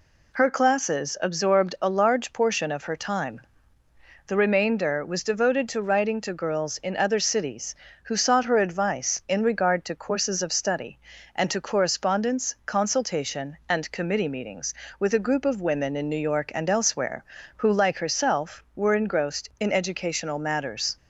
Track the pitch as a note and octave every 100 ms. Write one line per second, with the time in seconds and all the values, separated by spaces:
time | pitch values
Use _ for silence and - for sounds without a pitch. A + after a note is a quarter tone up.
0 | _ _ _ - C4 - B3+ C4+ - C#3+
1 | D3 - F#3 E3+ F#3+ G3 F#3+ - F#3+ F#3+
2 | G#3+ B3 - - A3+ G#3 D#3 D3 - D#3+
3 | - G3+ C3+ A#2 - _ _ _ _ _
4 | - - - G3 G#3 G3 G#3+ A3+ E3 D3
5 | C#3+ F3+ - G#3 A#3+ C4 A#3+ A3+ G3 G3
6 | G#3+ A3 G#3 F3 E3 D#3 D#3 - F#3 F#3+
7 | G3 G#3+ - A3+ D3+ A2 - - - -
8 | - A3 - B3 A#3+ A#3 F#3+ E3+ G3+ C3+
9 | - - - G3 A3+ G#3 F#3 F3+ - E3
10 | - G3+ - F#3 F3+ - G3+ F#3+ - -
11 | - - - - F#3 F#3+ - G#3 F3 -
12 | F#3+ G3+ A3+ B3+ - - - G3+ G#3 C4
13 | A#3 E3 C#3 D3 C#3 D#3 - E3+ D#3 -
14 | E3+ G#3+ D#3+ C3+ A2 F#2+ - - - -
15 | G3 A3 G3+ C4+ C#4 A3+ F3 D3 C#3 C#3+
16 | D3 D3+ D3+ D3+ D3 - D#3+ G#3+ - -
17 | C3 - - - - - A3 G3+ G3 -
18 | E3 - C#4 D3+ D#3+ - _ - G#3 G#3
19 | G#3+ E3+ D3 - - _ G#3 F#3+ F#3 F3
20 | F3 D#3+ D#3+ D3 D3+ D3+ C#3 G#2+ - -